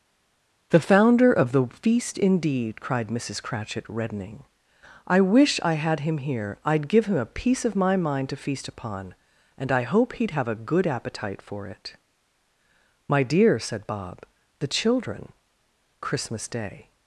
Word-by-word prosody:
"The 170 - +7
Founder 235 +7 +7
of 130 - +2
the 135 -2 +3
Feast 230 - -1
indeed!" 155 - 0
cried 115 -4 -4
Missus 115 -3 -6
Cratchit, 110 0 -8
reddening. 105 -1 -8 0.6
"I 180 +1 +4
wish 255 +10 +6
I 170 - +1
had 160 0 -1
him 160 +1 -2
here. 115 -8 -6
I'd 150 -1 0
give 220 +6 +4
him 205 - 0
a - - -1
piece 255 0 -2
of 230 -4 -1
my 190 0 +2
mind 140 -6 -2
to 145 - -7
feast 135 0 -7
upon, 95 -8 -11 0.4
and 135 0 -3
I 125 -1 +2
hope 220 - +1
he'd 210 - -3
have 130 - -2
a 115 - -3
good 155 - -1
appetite 115 -9 -6
for 100 0 -12
it." 95 - -14 1.1
"My 140 -1 +3
dear," 190 - +4
said 110 -2 -7
Bob, 100 -4 -9 0.4
"the 145 - -4
children! 235 - -1 0.7
Christmas - - -5
day." - - -10
145 Hz, 160 wpm, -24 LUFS, 115-195 Hz, 1.1 s, The